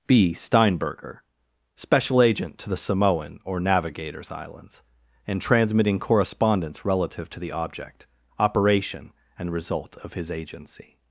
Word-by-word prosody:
B. 105 Hz, -10 st, +6 dB
Steinberger, 105 Hz, -1 st, +1 dB, 0.5 s
special 125 Hz, -1 st, +3 dB
agent 115 Hz, -3 st, +2 dB
to -, -, -11 dB
the -, -, -2 dB
Samoan 95 Hz, -7 st, +1 dB
or 95 Hz, -1 st, -4 dB
Navigators 85 Hz, -5 st, -2 dB
Islands, -, -, -13 dB, 0.4 s
and 95 Hz, -1 st, -4 dB
transmitting 110 Hz, -4 st, +3 dB
correspondence 100 Hz, -6 st, +1 dB
relative 95 Hz, -2 st, -2 dB
to -, -, -12 dB
the 85 Hz, -1 st, -7 dB
object, 80 Hz, 0 st, -8 dB, 0.3 s
operation, 105 Hz, -1 st, +1 dB, 0.2 s
and 85 Hz, -1 st, -6 dB
result 85 Hz, -1 st, -5 dB
of -, -, -12 dB
his 85 Hz, -1 st, -6 dB
agency. 80 Hz, -3 st, -9 dB
95 Hz, 125 wpm, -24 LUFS, 85-105 Hz, 0.5 s, B